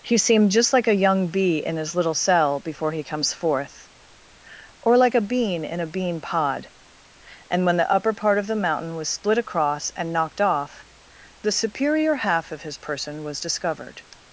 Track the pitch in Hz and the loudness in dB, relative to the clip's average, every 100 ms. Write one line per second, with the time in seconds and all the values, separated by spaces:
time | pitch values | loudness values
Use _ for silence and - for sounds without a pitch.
0 | - 233 - 220 208 208 240 254 226 202 | 2 0 4 4 6 4 4 2 4 2
1 | 190 190 180 190 185 156 - 160 156 175 | 4 2 0 0 0 0 -2 -4 -2 -2
2 | 165 156 - 180 147 143 160 151 156 160 | 0 0 2 2 2 0 -6 -4 -4 -4
3 | 143 151 147 - 165 139 139 - - - | -6 -4 -4 -2 0 0 -4 -14 -20 -20
4 | - - - - - - - - 226 247 | -20 -20 -20 -20 -20 -20 -20 -2 4 6
5 | 254 240 202 247 220 175 156 175 165 185 | 6 2 0 0 0 -2 -4 -6 -4 -4
6 | 185 165 - 170 143 127 - - - - | -2 -4 -2 0 0 -2 -8 -20 -20 -20
7 | - - - - - 180 180 175 - 190 | -20 -20 -20 -20 -4 0 2 2 2 2
8 | 220 214 208 202 202 220 180 151 165 165 | 0 0 2 2 0 -2 0 -2 -4 -6
9 | 156 - 202 226 233 170 147 147 - - | -6 -4 0 0 0 0 0 -2 -6 -6
10 | 165 165 160 - 202 151 - - - - | -2 -2 -2 0 0 0 -4 -14 -20 -20
11 | - - - - 208 - 220 - 285 311 | -20 -20 -20 -6 -2 -2 -4 -2 0 2
12 | 311 277 214 165 - 156 156 147 - 143 | 2 0 0 0 -2 -12 -12 -12 -8 -6
13 | - 151 151 143 170 - 175 156 127 - | -6 -8 -8 -8 -6 -4 -4 -6 -10 -18
14 | - - - | -20 -20 -20